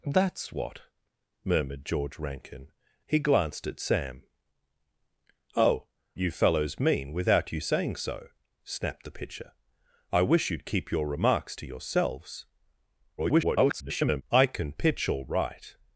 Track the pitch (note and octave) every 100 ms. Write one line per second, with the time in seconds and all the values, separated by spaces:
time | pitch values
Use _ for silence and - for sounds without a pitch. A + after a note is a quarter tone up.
0 | - F#3 F#3+ - - D2 A#1 - - _
1 | _ _ _ _ F#2+ E2+ C#2 C#2 C#2+ D#2+
2 | C#2+ - D2 C2+ - C2+ C2+ _ _ _
3 | _ D#3 D3 A#2+ D#2 - D#2 - - G2+
4 | C2+ B1+ _ _ _ _ _ _ _ _
5 | _ _ _ _ _ - A2+ C#2 _ _
6 | _ - F2+ - G2 E2 D2+ - D3 C3+
7 | C#2 E2 F#2 F#2+ - D#2+ - D#3+ E3 F2
8 | - A1 - _ _ _ - - E2+ -
9 | - - - - - _ _ _ _ _
10 | _ F2+ F#2+ D#3+ - D#2 - G2 - E2
11 | D2 C#2+ A2+ F#2+ - - C2 B1+ - F3+
12 | C#2 C2 - - - _ _ _ _ _
13 | _ - - D#3+ F2 D2 C#3+ - C2+ -
14 | C#3+ C#2+ - B2 C#3 - D#2 - D#3+ C#3+
15 | - C2+ C2+ F2 C#2+ - - _ _